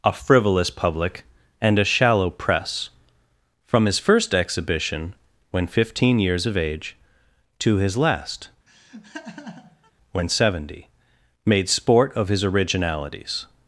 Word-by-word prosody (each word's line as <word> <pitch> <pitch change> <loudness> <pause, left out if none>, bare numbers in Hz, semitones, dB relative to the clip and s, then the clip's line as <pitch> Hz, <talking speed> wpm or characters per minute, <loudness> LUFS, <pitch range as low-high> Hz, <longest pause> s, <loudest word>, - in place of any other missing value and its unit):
A - - +4
frivolous 100 -9 +3
public 85 +1 -4 0.4
and 110 -1 +3
a 105 - +5
shallow 100 -3 +3
press, - - -3 0.8
from 120 -3 +3
his 100 -1 +1
first 225 +2 +3
exhibition, 85 -1 -2 0.4
when 90 -1 -2
fifteen 115 +5 +1
years 90 -1 0
of 105 -4 -3
age, 80 -2 -5 0.6
to 110 - +2
his 100 +2 -1
last, 160 +4 -2 1.6
when 85 -2 -3
seventy, 90 -6 -1 0.6
made 95 -4 +2
sport 120 +6 +4
of 110 -3 -1
his 100 0 -1
originalities. 90 -6 -3
100 Hz, 115 wpm, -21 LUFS, 90-115 Hz, 1.6 s, a